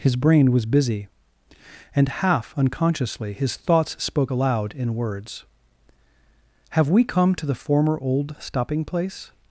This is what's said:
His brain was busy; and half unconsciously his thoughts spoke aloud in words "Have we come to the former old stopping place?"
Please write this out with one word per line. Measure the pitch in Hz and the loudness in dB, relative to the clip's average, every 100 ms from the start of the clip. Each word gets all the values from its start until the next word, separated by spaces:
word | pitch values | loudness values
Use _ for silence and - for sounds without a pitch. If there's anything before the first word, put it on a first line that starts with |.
His | 135 | 2
brain | 123 147 160 131 | 2 4 6 6
was | 123 | 4
busy; | 110 139 131 107 101 _ _ _ _ - - - - | 2 0 0 -4 -8 _ _ _ _ -20 -20 -20 -4
and | 139 135 | 0 0
half | - 190 143 - - | 0 0 0 -2 0
unconsciously | 131 - 165 160 127 - 107 | 0 2 -2 0 -4 -6 -8
his | 101 135 - | -4 -4 -4
thoughts | - 165 156 - | 2 2 2 -6
spoke | - - 131 | -4 -2 -2
aloud | 127 131 117 104 | 0 0 0 -4
in | 139 120 | -4 -4
words | 113 117 101 107 - _ _ _ _ _ _ _ _ _ _ _ _ _ | -2 -4 -6 -10 -18 _ _ _ _ _ _ _ _ _ _ _ _ _
"Have | - 143 | 0 4
we | 202 | 4
come | 247 180 180 | 2 2 2
to | 185 143 | 0 -4
the | |
former | 131 - 147 156 156 | -6 0 2 2 0
old | 131 131 147 147 | -2 -2 -2 -10
stopping | - 131 120 156 | -6 -6 -4 -4
place?" | 156 175 185 - - _ _ | -4 -4 -4 -8 -20 _ _